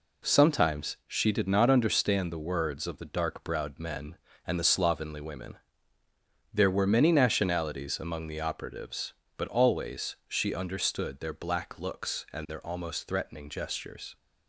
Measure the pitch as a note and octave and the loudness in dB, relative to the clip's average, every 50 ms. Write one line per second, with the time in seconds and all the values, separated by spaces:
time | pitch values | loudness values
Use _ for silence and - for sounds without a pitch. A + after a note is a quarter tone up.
0 | _ _ _ _ - - - - D3 E3 D3 - F2 D#2+ D2+ D2+ D2 - - _ | _ _ _ _ -4 2 6 6 6 6 6 4 2 2 2 -2 -6 -8 -10 _
1 | _ _ - - - A2 G#2 A#2 G2 F#2+ G2 G2+ A#2 B2+ C3+ B2+ A2+ G#2 - - | _ _ -4 0 2 2 2 2 0 2 4 6 6 6 6 6 4 4 2 2
2 | - - G2+ G2 F#2 E2+ E2 D#2+ D2+ E2+ F2+ F2 D#2+ D#2 C#2+ C#2+ - F2 D#2 - | 2 2 2 2 2 -2 -4 -4 -2 -2 0 0 0 -2 -2 -4 -6 -6 -6 -6
3 | E2 D2 - F2+ E2+ E2 - - _ - E2 D#2 D2+ D2 C2+ - E2 E2 D2+ C#2 | -10 -4 -2 0 0 0 -2 -6 _ -2 -2 -2 -2 -4 -6 -6 -6 -6 -6 -6
4 | D2 D2+ E2 _ _ _ - _ _ - F2 E2+ E2 - - - F2+ E2+ E2 - | -8 -10 -12 _ _ _ -20 _ _ -2 0 2 2 2 2 4 4 2 2 2
5 | D#2 D2+ D2+ D2+ D2 D2+ D2 C2 A1+ A1 - - _ _ _ _ _ _ _ _ | -2 -8 -6 -8 -8 -8 -8 -8 -10 -12 -12 -16 _ _ _ _ _ _ _ _
6 | _ _ _ _ _ _ _ _ _ _ - G2+ G2+ G2 F#2 G2 G2 G2 G#2+ A#2 | _ _ _ _ _ _ _ _ _ _ 2 4 4 4 4 2 4 4 4 6
7 | C#3+ E3+ E3+ D3 C3 A2+ - - G2+ F2+ F2 E2+ D#2+ D#2 D2 C2+ C#2+ C#2+ - - | 6 6 6 4 4 4 2 2 2 2 2 2 0 -2 -4 -6 -6 -6 -6 -4
8 | D#2 E2+ E2 E2 D#2+ D#2+ D#2 D#2 D#2 D#2+ - - - C2+ A#1 A1 A1 - - - | -4 -4 -4 -4 -4 -6 -4 -2 -2 -4 -4 -4 -8 -8 -8 -10 -10 -8 -8 -8
9 | - - - _ _ _ _ - E2+ - - A#2 B2+ B2 F#2+ D#2+ B1+ A#1 B1 - | -8 -8 -12 _ _ _ _ -6 -6 -2 4 6 6 6 6 2 -2 -4 -6 -6
10 | - - - _ _ _ - - - G2+ - - F#2 F2 F#2+ F#2+ - - - - | -8 -10 -10 _ _ _ -4 -2 0 0 0 -2 -4 -4 -2 -2 -2 -2 -2 -2
11 | F#2+ D2+ C#2 - D#2+ D#2+ D2+ _ E2+ E2+ F2 F2 E2 _ - - E2 E2 - - | -4 -4 -6 -6 -6 -8 -6 _ -2 -2 -2 -2 -2 _ -10 -6 -6 -6 -6 -6
12 | - - - - - - - D#2+ D#2 - D#2 - - E2 F2 F2+ F2 E2 D#2 - | -8 -6 -6 -8 -8 -8 -8 -8 -6 -6 -8 -8 -6 -6 -6 -4 -4 -6 -6 -8
13 | - - F#2+ F#2 - _ - D2+ D2 D2 - F#2 E2 - - - - - - - | -6 -2 -2 -2 -2 _ -10 -12 -12 -8 -6 -6 -6 -4 -6 -8 -8 -10 -12 -12
14 | - - - _ _ _ _ _ _ | -14 -14 -16 _ _ _ _ _ _